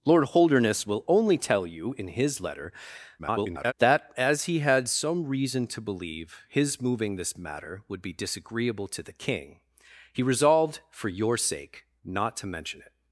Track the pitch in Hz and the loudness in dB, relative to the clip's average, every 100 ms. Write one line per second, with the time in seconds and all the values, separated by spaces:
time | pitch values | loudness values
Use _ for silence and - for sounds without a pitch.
0 | 143 165 139 175 170 135 113 104 104 104 | 6 6 6 4 6 6 6 2 -2 -4
1 | - 190 220 160 - 101 87 80 98 135 | 2 2 4 2 2 0 0 -6 -8 -6
2 | 92 95 143 117 87 73 76 - - - | -8 -2 -2 -2 -6 -8 -12 -14 -18 -18
3 | - - 82 110 104 87 117 - 123 151 | -20 -10 -4 -2 -2 -2 -4 4 6 6
4 | - - 127 151 - 165 147 131 123 - | 0 -2 0 2 0 0 4 2 2 -2
5 | 151 175 147 135 131 127 117 - 104 92 | -2 -2 -2 -2 0 -2 -4 -6 -8 -6
6 | 87 78 82 - _ 143 143 - 123 120 | -8 -10 -12 -18 _ 0 0 0 0 0
7 | 107 95 85 - 85 73 76 95 - 95 | -2 -2 -6 -8 -10 -10 -12 -14 -10 -10
8 | 92 85 101 - - 113 120 104 98 - | -8 -8 -8 -8 -8 -4 -2 -4 -8 -10
9 | - - - 104 71 - _ _ - - | -12 -8 -4 -4 -6 -20 _ _ -20 -20
10 | - - 127 123 147 160 160 - _ - | -12 -4 0 4 4 4 2 -4 _ -8
11 | 107 90 110 120 - 73 71 - _ _ | -6 -2 0 0 -2 -4 -10 -20 _ _
12 | - 95 110 - 101 82 78 - - _ | -8 -4 -4 -4 -8 -8 -10 -14 -20 _
13 | _ | _